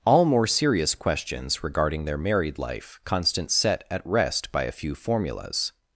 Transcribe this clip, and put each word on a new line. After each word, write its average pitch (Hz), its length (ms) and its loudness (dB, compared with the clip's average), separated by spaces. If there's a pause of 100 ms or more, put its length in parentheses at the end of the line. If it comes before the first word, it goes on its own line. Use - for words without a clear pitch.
All 151 220 6
more 120 220 4
serious 98 480 2
questions 69 680 -4
regarding 78 420 0
their 73 120 -2
married 82 400 0
life 64 480 -8
Constance 90 480 -2
set - 380 0
at 92 120 -4
rest 92 480 0
by 69 120 0
a 62 80 -4
few 73 240 -6
formulas. 85 800 -4 (220)